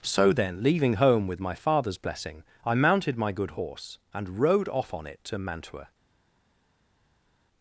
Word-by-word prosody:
So 95 0 +5
then, 95 -1 -2
leaving 140 -5 +3
home 120 -7 +5
with 90 -1 -6
my 95 -2 -4
father's 135 - 0
blessing, 75 +1 -8 0.2
I 115 - +1
mounted 155 +2 +3
my 105 -2 -1
good 100 0 -5
horse, - - -9
and 100 +1 -8
rode 190 +7 +3
off 130 -6 -4
on 80 -4 -8
it 70 - -14
to 110 - -6
Mantua. 85 -5 -10
105 Hz, 160 wpm, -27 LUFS, 95-140 Hz, 0.2 s, So